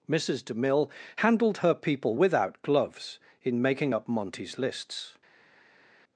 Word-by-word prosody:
Missus 145 -3 0
DeMille 135 +4 0 0.3
handled 225 -1 +4
her 170 -3 +4
people 145 -4 -1
without 190 +1 +2
gloves 145 -2 0 0.2
in 120 -2 0
making 135 +1 +1
up 110 - -2
Monty's 105 -6 -5
lists. - - -6
140 Hz, 115 wpm, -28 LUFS, 125-165 Hz, 0.3 s, handled